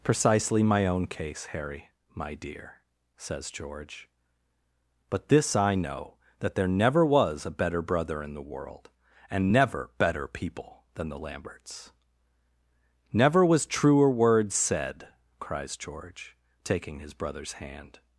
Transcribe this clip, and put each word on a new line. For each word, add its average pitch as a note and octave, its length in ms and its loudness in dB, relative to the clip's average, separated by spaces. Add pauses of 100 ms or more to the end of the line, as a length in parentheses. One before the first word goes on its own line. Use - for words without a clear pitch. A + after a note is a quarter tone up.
"Precisely A2 600 2
my G2+ 240 4
own F2+ 180 2
case, D#2 420 -10
Harry, D2 440 -10 (180)
my D2+ 240 -8
dear!" - 480 -14 (360)
says - 340 -8
George. - 580 -14 (1000)
"But - 160 -4
this D3 280 4
I G2+ 200 2
know, D2 420 -6 (220)
that - 160 -4
there F#2+ 120 2
never A#2+ 380 4
was G#2+ 400 2
a E2 60 -6
better E2+ 320 -2
brother D#2+ 400 -2
in D2 100 -10
the D2 80 -10
world; C#2 480 -14 (400)
and G2 240 2
never A#2 460 2
better D#2+ 300 0
people - 680 -12
than - 160 -8
the C#2+ 80 -10
Lamberts." - 760 -12 (1160)
"Never D3+ 320 6
was E3 220 4
truer C#3+ 460 4
word A2+ 420 4
said!" - 540 -2 (320)
cries C#2+ 360 -8
George, - 600 -14 (280)
taking D#2+ 340 -4
his D2 140 -14
brother's C#2+ 400 -8
hand. C#2+ 480 -16 (180)